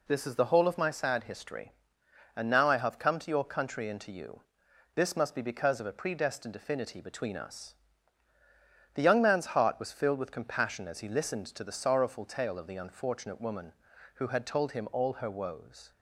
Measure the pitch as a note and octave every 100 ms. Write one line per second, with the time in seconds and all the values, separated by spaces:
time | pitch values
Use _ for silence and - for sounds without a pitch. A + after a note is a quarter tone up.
0 | - C#3+ D3 A#2+ B2 E3+ F3 F3 D#3 -
1 | C#3 B2 A2+ G2 - G#1+ - _ _ _
2 | _ - - - A#2 B2+ D3 C3 A#2+ -
3 | D3 D#3+ - D3+ C#3 - C3+ - G#2+ G#2
4 | - F#2 B1 - _ _ _ _ _ -
5 | F3 - C#3+ - A#2+ A#2 C#3+ B2 G#2 -
6 | F#3 E3 D3 - A#2 G2+ - C#3+ G#2+ F#2+
7 | F#2 - A#2 F2+ G#1 - - _ _ _
8 | _ _ _ _ _ _ _ _ _ -
9 | D3+ A3+ A3+ F#3 - C#3+ A2+ - G#2+ -
10 | D3 C#3 B2+ B2+ A2+ - A2+ - F2+ E2
11 | G#2 A#2+ - A2+ F#2 - G2+ - C3 C3
12 | B2 - G2+ - A#2+ F2+ E2 F#2+ F2+ -
13 | C3 A#2 G#2 F#2 A#2 G2+ E2+ _ _ -
14 | - - B2+ B2+ A#2+ D3 D3 B2 G#2+ B2
15 | B2+ - A#2 G2 F#2 D#2+ - - - _